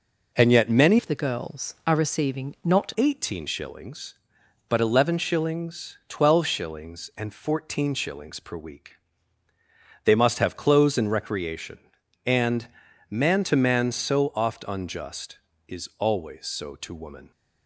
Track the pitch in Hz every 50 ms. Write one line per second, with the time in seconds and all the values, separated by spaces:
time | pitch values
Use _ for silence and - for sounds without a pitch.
0 | _ _ _ _ _ _ _ - 120 117 120 120 107 110 113 120 143 170 208 233
1 | - - 151 - 151 135 120 120 - - - 135 - - - _ _ 165 160 151
2 | 160 - - - 147 139 131 135 131 143 - _ _ 170 180 196 - - - -
3 | 262 294 277 _ - - 104 87 76 71 - - 78 67 71 73 78 104 151 -
4 | - - - _ _ _ _ _ _ _ _ _ _ _ 120 113 113 113 113 127
5 | 143 165 170 170 - - 175 160 160 160 160 170 170 165 165 - - - - _
6 | _ _ - - 147 147 160 170 156 - - - 90 80 80 76 78 82 85 85
7 | - - _ - 110 104 - - - 151 151 156 _ - - - 147 143 135 -
8 | - - 71 71 73 78 - - _ - 87 82 78 80 71 71 _ - - _
9 | _ _ _ _ _ _ _ _ _ _ _ _ _ _ _ _ _ - - _
10 | _ 110 107 110 120 117 - - 110 90 - - - 147 147 147 147 147 135 127
11 | 110 104 110 104 - - 107 98 87 82 82 80 - - - _ _ _ _ _
12 | _ _ _ _ _ 123 127 127 120 120 120 117 117 - _ - _ _ _ _
13 | _ _ 104 113 139 160 185 202 185 - 160 139 127 127 123 123 120 123 120 -
14 | - - 139 143 143 143 - 110 113 113 - - - - 98 95 92 85 - 85
15 | 73 71 - - - - - _ _ _ _ _ _ _ 92 87 - - _ _
16 | 104 110 107 92 80 76 67 73 - - - - 78 73 69 - - - 90 80
17 | 78 76 71 67 64 69 _ _ _ _ _ _ _